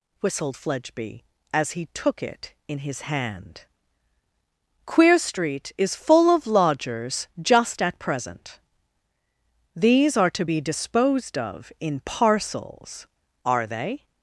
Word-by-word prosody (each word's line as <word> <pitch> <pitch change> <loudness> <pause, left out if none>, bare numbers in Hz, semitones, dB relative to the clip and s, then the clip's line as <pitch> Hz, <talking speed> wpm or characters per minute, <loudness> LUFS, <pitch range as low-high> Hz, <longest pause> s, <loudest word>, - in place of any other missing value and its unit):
whistled 155 - -3
Fledgeby, 120 -5 -8 0.3
as 155 0 0
he 170 -3 -8
took 290 -3 -2
it - - -10
in 150 -1 -7
his 140 -2 -8
hand. 110 - -7 1.2
'Queer 335 +1 +7
Street 155 - -4
is 195 -1 0
full 335 +2 +6
of 305 -8 -1
lodgers 135 - 0
just 235 +5 +3
at 175 0 -1
present! 125 - -7 1.2
These 255 - +4
are 185 -4 +4
to 185 0 -4
be 165 -2 -2
disposed 235 - -1
of - - -8
in 150 -4 -5
parcels; 215 -4 -2 0.4
are 125 -2 +1
they? 115 - -7
160 Hz, 120 wpm, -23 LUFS, -, 1.2 s, Queer